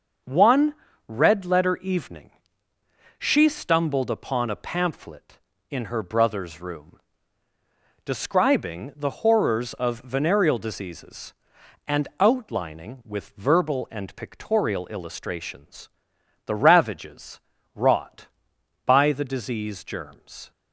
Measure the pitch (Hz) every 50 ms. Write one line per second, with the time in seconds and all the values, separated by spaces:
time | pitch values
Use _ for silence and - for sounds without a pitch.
0 | _ _ _ _ _ 127 131 156 202 226 254 277 294 302 294 _ _ _ _ _
1 | _ - 110 113 147 180 214 202 185 175 180 180 175 185 180 - - 190 185 175
2 | - - - 78 - - _ _ _ _ _ _ _ _ _ _ _ _ _ _
3 | _ - _ _ - - - 285 302 302 - - - - 165 165 170 156 135 135
4 | 131 110 113 - - - 135 123 120 113 104 - - - - 175 180 170 - -
5 | - - 78 - _ _ - _ _ _ _ _ _ _ 147 131 117 95 117 113
6 | 101 87 - 113 113 110 104 101 92 85 78 - 87 90 85 76 73 80 - _
7 | _ _ _ _ _ _ _ _ _ _ _ _ _ _ _ _ _ _ _ _
8 | _ - 131 - - - - 185 196 254 285 185 107 90 82 85 101 143 - 147
9 | 143 139 - - - 220 226 220 180 127 113 113 123 117 - - 127 123 120 117
10 | - 127 120 135 147 165 196 208 190 156 131 110 104 110 101 - 101 90 82 -
11 | - - - - - - _ _ _ _ _ _ - - _ _ _ - 147 147
12 | 143 - _ _ 190 220 262 254 220 _ 117 98 87 78 78 80 82 101 131 127
13 | - 107 101 101 - - _ 104 98 127 156 180 165 143 143 131 120 _ - 110
14 | 98 92 - - 120 - - _ - - 220 214 165 117 101 90 90 - 107 95
15 | 85 82 - - - 107 90 85 - - - 69 71 _ - - - _ _ _
16 | _ _ _ _ _ _ _ _ _ - 107 104 120 151 175 175 135 110 95 78
17 | - 76 76 - - - - - _ _ _ _ _ _ _ 104 113 131 120 80
18 | 73 - _ - - _ _ _ _ _ _ _ _ _ _ _ _ - 127 135
19 | 143 151 143 131 143 123 135 127 107 - 120 110 107 107 101 - - - - 90
20 | 76 73 71 - _ - - - - - _ _ _ _